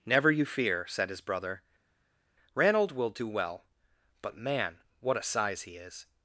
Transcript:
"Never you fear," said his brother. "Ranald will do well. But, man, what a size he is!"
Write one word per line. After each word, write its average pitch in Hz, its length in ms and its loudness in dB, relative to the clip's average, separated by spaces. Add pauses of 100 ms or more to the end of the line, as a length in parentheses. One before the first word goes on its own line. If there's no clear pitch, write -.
"Never 139 280 6
you 151 140 4
fear," 95 420 0
said 95 240 -2
his 95 100 -8
brother. 95 400 -4 (920)
"Ranald 202 380 4
will 127 180 0
do 113 180 -4
well. 92 380 -2 (560)
But, - 160 -8
man, 113 440 -2 (180)
what 127 180 0
a - 60 -4
size 104 400 -2
he 87 140 -14
is!" 87 280 -16 (200)